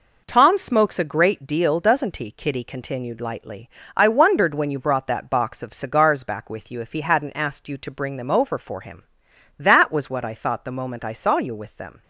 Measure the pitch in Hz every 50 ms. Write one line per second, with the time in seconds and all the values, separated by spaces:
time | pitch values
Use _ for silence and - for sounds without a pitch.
0 | _ _ _ _ _ - - 240 269 320 415 370 - - 247 220 214 208 - -
1 | 165 147 - 156 170 190 208 _ 135 - 147 165 175 151 151 170 - 208 247 277
2 | 277 202 - - 120 104 - - - 156 135 127 117 - - 127 120 - 143 127
3 | 123 120 117 110 117 117 117 - _ - 107 98 113 _ _ - - - - -
4 | 202 220 220 254 311 392 415 226 190 160 147 147 151 147 139 135 - 151 139 135
5 | - - 120 104 - 131 135 123 117 110 - - - 107 - - - 123 135 151
6 | 156 156 147 135 - - 104 104 - - 110 110 - - 120 120 113 - - 160
7 | 143 165 170 151 151 143 - 151 156 143 135 - _ - 143 135 - 151 139 -
8 | 143 139 139 131 120 127 160 226 269 - - 123 - - 107 95 - 104 85 82
9 | _ _ _ _ _ _ _ _ _ _ _ - 143 185 226 294 - - 160 151
10 | 135 - 131 127 120 113 113 - - 135 120 - _ 127 127 131 131 127 123 117
11 | 123 110 110 - - 202 262 359 220 135 113 104 107 - _ - 95 85 - 117
12 | _